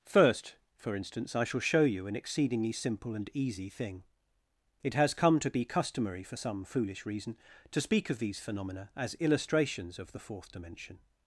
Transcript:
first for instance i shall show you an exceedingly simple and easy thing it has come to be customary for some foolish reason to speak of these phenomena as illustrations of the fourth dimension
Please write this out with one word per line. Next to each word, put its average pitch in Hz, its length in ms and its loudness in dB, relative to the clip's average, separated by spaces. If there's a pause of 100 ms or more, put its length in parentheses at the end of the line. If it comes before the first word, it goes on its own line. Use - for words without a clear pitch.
first - 500 6 (220)
for 110 180 -4
instance 101 400 -6
i 117 80 2
shall 123 160 -2
show 160 240 4
you 98 240 2
an 101 80 -4
exceedingly 117 560 0
simple 113 440 -4
and 104 180 -6
easy 110 360 -4
thing 95 340 -8 (800)
it 135 120 -2
has 147 180 4
come 165 260 6
to 139 120 -2
be 120 120 0
customary 104 600 -2
for 113 140 -10
some 101 280 -4
foolish 98 420 -4
reason 107 320 -6 (340)
to 151 100 0
speak - 300 0
of 117 100 -2
these 104 200 -4
phenomena 98 560 -8
as 127 200 -6
illustrations 147 840 0
of 92 140 -12
the - 80 -12
fourth - 320 -12
dimension 85 480 -14 (260)